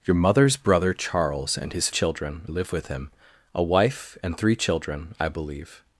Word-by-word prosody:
Your 95 - +4
mother's 135 +11 +5
brother 95 -7 +3
Charles 70 -7 -1
and - - -8
his - - +1
children 75 +2 -3
live 90 +4 -5
with - - -4
him: 70 +1 -9 0.4
a 90 - +1
wife 95 - +1
and 90 -3 -5
three 110 +1 +3
children, 80 -5 -3
I - - 0
believe. 75 0 -10
85 Hz, 170 wpm, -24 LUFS, 75-95 Hz, 0.4 s, mother's